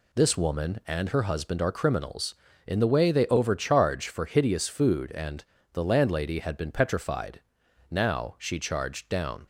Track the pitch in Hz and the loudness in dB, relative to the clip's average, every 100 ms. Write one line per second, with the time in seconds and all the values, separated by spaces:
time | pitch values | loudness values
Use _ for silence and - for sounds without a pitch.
0 | _ - 156 - 82 76 78 107 - 80 | _ 2 2 4 0 0 -4 -4 -4 -4
1 | 95 139 98 78 80 87 85 - 151 104 | 0 0 0 -4 -2 -2 -2 0 0 0
2 | 69 - - - _ _ - 104 113 139 | -4 -8 -8 -10 _ _ -4 0 4 4
3 | 175 143 123 123 113 95 - 143 82 65 | 4 4 4 4 2 -2 4 4 4 0
4 | - - 90 147 135 87 - - 143 78 | -8 -6 0 2 2 0 -2 2 2 2
5 | 65 - 78 71 - _ _ - 85 127 | -2 -6 -8 -8 -14 _ _ -4 0 2
6 | 131 80 76 82 85 76 78 - 131 98 | 2 0 -2 -4 -4 -6 -6 0 0 0
7 | - 67 52 - _ _ _ _ _ 87 | -4 -6 -8 -14 _ _ _ _ _ 0
8 | 113 67 60 - - 80 - 76 67 69 | 0 0 -6 -10 -8 -6 -4 -4 -4 -8
9 | - 92 76 50 | -6 -4 -4 -6